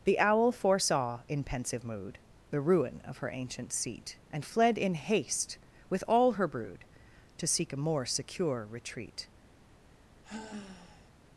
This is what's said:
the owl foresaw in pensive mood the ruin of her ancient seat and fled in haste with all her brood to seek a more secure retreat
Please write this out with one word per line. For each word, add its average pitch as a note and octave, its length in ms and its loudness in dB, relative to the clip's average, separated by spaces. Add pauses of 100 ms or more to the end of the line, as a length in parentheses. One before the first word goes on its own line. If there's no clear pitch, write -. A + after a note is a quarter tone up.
the G3+ 140 4
owl A3 340 6
foresaw D#3 760 2
in C#3+ 160 -2
pensive B2 420 -4
mood G#2+ 360 -8 (320)
the D3 80 0
ruin D3 440 2
of - 140 -10
her - 140 -6
ancient B2+ 400 -8
seat - 580 -8
and C#3+ 160 -6
fled A3+ 320 4
in F#3 160 0
haste D#3+ 640 -2 (320)
with F#3 160 0
all A#3+ 280 6
her F#3+ 140 0
brood A2+ 380 -8 (540)
to - 80 -4
seek - 260 -2
a C#3 100 -4
more D3+ 220 0
secure B2+ 640 -2
retreat - 640 -12 (2000)